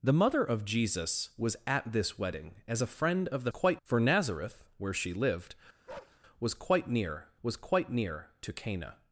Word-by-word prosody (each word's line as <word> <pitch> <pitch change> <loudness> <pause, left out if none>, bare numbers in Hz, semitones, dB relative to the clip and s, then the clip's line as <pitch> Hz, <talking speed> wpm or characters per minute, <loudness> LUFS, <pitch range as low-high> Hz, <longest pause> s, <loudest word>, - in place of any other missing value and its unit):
The 135 - +5
mother 240 - +6
of 110 -3 -1
Jesus 105 -6 +1
was 115 0 0
at 135 -4 +1
this 110 -6 0
wedding 90 0 -6
as 115 +1 0
a 125 - +2
friend 175 +9 +1
of 140 -5 -3
the 120 - 0
quite; 180 +7 +2
for 120 - +1
Nazareth, 115 - +2
where 100 0 -4
she 90 -1 -1
lived, 95 -5 -1 0.8
was 115 -1 0
quite 185 -1 +2
near 105 -11 -2
was 120 -1 -2
quite 185 -2 +1
near 105 -11 -3
to - - -7
Cana. 95 -6 -7
115 Hz, 180 wpm, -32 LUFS, 100-135 Hz, 0.8 s, mother